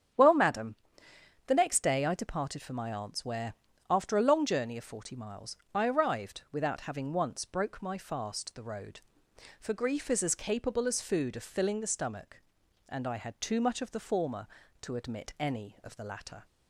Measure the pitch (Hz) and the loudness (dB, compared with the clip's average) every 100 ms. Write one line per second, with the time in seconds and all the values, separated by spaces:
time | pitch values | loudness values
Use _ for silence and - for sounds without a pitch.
0 | _ - 277 330 175 110 113 - _ - | _ 8 10 10 6 2 -8 -10 _ -20
1 | - - - _ - 269 359 - 160 135 | -20 -20 -20 _ 2 4 4 4 2 4
2 | 143 - - 165 135 - - 123 113 104 | 2 0 -4 -4 -4 -6 -6 -6 -4 -4
3 | 104 - 123 113 113 - _ _ - 185 | -6 -6 -4 -4 -4 -8 _ _ 0 0
4 | - 208 247 311 294 156 117 117 - 113 | 4 4 6 6 6 2 0 -6 -8 -12
5 | - 127 110 101 110 - _ 196 233 269 | -10 -10 -10 -10 -12 -16 _ 0 2 4
6 | 302 120 98 - _ 147 147 - - 143 | 2 0 -4 -12 _ -2 -2 -2 -6 -4
7 | 135 170 147 - - 180 214 - 185 190 | -2 0 0 -2 -6 -2 -4 -4 -8 -8
8 | - 143 107 - - - 113 104 101 - | -6 -6 -4 -6 -10 -12 -10 -8 -10 -16
9 | _ _ _ - - - - 214 240 285 | _ _ _ -20 -20 -10 -6 0 0 0
10 | - 247 165 - - 226 254 240 247 240 | 0 0 2 -2 0 0 0 0 0 -2
11 | - 175 131 113 - - 190 208 214 - | 0 0 0 -4 -6 -2 0 0 -4 -4
12 | 131 101 - - _ _ _ _ - 135 | -4 -6 -14 -20 _ _ _ _ -8 -4
13 | 127 117 117 - - 226 240 - 247 226 | -2 -4 -6 -8 -2 2 2 0 -6 -8
14 | - 196 156 107 104 - - _ - 123 | -2 0 0 -4 -10 -18 -20 _ -6 -6
15 | 127 110 - - 147 120 101 - - - | -4 -8 -8 -4 -2 -2 -8 -14 -18 -12
16 | 104 101 - 101 - _ | -10 -10 -12 -18 -20 _